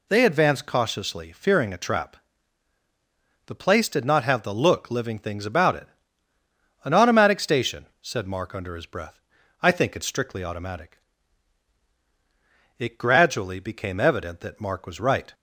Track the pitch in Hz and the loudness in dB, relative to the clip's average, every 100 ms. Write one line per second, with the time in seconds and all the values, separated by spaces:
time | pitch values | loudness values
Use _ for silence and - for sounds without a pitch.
0 | _ 214 240 151 151 139 - 127 113 - | _ 4 4 6 4 2 -2 0 0 -4
1 | 98 85 82 - - 196 107 90 - 98 | -8 -10 -14 -6 0 2 0 -6 -4 -4
2 | 76 - _ _ _ _ _ _ _ _ | -4 -16 _ _ _ _ _ _ _ _
3 | _ _ _ _ _ - - 220 214 147 | _ _ _ _ _ -4 2 4 2 -2
4 | 123 151 139 127 101 104 160 - - 120 | 2 2 2 -2 -2 2 2 2 -2 -6
5 | 117 110 107 104 104 135 180 80 - _ | -6 -8 -8 -8 -2 2 2 0 -12 _
6 | _ _ _ _ _ _ _ _ 139 175 | _ _ _ _ _ _ _ _ 0 4
7 | 240 226 208 202 - 143 113 78 - _ | 6 6 4 2 0 0 0 -8 -18 _
8 | - 123 95 95 90 98 90 85 85 92 | -10 -8 -6 -8 -8 -10 -10 -12 -12 -14
9 | 78 _ _ _ _ _ 175 180 123 - | -14 _ _ _ _ _ 0 2 -2 -2
10 | - - 127 98 87 85 92 87 80 _ | -8 -6 -6 -6 -8 -8 -10 -12 -14 _
11 | _ _ _ _ _ _ _ _ _ _ | _ _ _ _ _ _ _ _ _ _
12 | _ _ _ _ _ _ _ _ 120 _ | _ _ _ _ _ _ _ _ -10 _
13 | 120 127 170 123 92 95 110 107 101 92 | 2 4 4 2 -6 -8 -10 -8 -8 0
14 | 143 117 85 85 104 - 104 92 - 85 | 0 0 -6 -10 -14 -10 -8 -8 -10 -4
15 | 127 113 - _ | -2 -2 -4 _